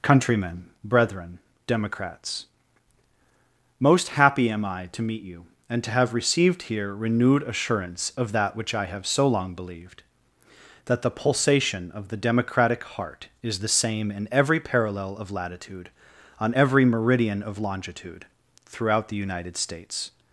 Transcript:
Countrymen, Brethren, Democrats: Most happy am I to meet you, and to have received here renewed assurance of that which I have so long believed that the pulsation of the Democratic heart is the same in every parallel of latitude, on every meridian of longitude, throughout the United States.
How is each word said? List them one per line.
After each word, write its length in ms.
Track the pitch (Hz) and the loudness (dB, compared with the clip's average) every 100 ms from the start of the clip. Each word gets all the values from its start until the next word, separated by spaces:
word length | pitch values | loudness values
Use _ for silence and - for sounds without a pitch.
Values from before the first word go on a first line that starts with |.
Countrymen, 600 | - 139 - 110 92 87 90 _ | 6 4 4 -2 -2 -8 -16 _
Brethren, 540 | 104 120 110 98 85 87 _ _ - | 2 2 2 -2 -14 -16 _ _ -4
Democrats: 800 | 117 104 - 92 - - - - _ _ _ _ _ _ _ _ _ _ _ _ _ | -2 -2 -6 -10 -10 -12 -12 -12 _ _ _ _ _ _ _ _ _ _ _ _ _
Most 300 | 131 180 - | 4 4 2
happy 400 | - 143 139 117 | 4 4 6 0
am 160 | 107 | 0
I 220 | 101 92 90 | -4 -8 -10
to 100 | - | -6
meet 180 | 113 110 | -6 -6
you, 220 | 92 85 82 _ _ | -10 -16 -18 _ _
and 140 | 117 | -6
to 80 | 117 | 0
have 240 | 123 123 | 2 2
received 480 | 117 - - 180 180 | 0 0 4 2 2
here 320 | - 110 101 | -6 -6 -4
renewed 480 | 101 113 117 127 139 | -4 0 4 6 4
assurance 680 | 147 104 - 110 90 87 - - | 0 -6 0 -2 -2 -8 -8 -4
of 140 | 117 | -2
that 240 | 107 101 | 0 0
which 180 | 110 110 | -2 -6
I 120 | 110 | -4
have 200 | 95 98 | -6 -6
so 220 | - - 139 | -4 2 2
long 260 | 110 92 | 2 -2
believed 480 | 90 90 87 87 - _ _ _ _ _ - - - | -8 -12 -14 -18 -20 _ _ _ _ _ -20 -20 -18
that 180 | - 123 | -2 0
the 80 | 120 | 0
pulsation 800 | - 143 139 - 139 - 98 87 | 0 -2 2 4 4 2 -6 -10
of 140 | 107 101 | -12 -10
the 100 | 107 | -4
Democratic 680 | 117 120 117 - 117 120 | 0 2 2 2 2 0
heart 440 | - - 85 - - _ | -6 -10 -10 -12 -20 _
is 160 | 117 95 | -8 -6
the 80 | 107 | 0
same 420 | - 117 107 104 | 0 0 -2 -4
in 180 | 101 104 | -6 0
every 280 | 131 143 160 | 0 2 0
parallel 580 | - 123 110 98 95 101 | 2 0 0 -4 -8 -10
of 120 | 98 | -8
latitude, 640 | 98 87 87 - 95 90 _ - - - - | -6 -6 -10 -14 -16 -16 _ -20 -20 -20 -4
on 160 | 110 | 0
every 320 | 127 139 135 | 4 4 6
meridian 580 | 127 117 113 127 113 101 | 6 4 4 4 2 0
of 160 | 104 101 | -6 -6
longitude, 680 | 104 95 - 85 90 87 - _ _ _ _ | -6 -6 -10 -14 -16 -16 -20 _ _ _ _
throughout 400 | - 110 107 104 | -4 2 2 0
the 80 | 104 | -6
United 400 | 98 90 87 87 | -4 -6 -8 -8
States. 540 | - 85 101 - - _ _ | -8 -10 -12 -12 -12 _ _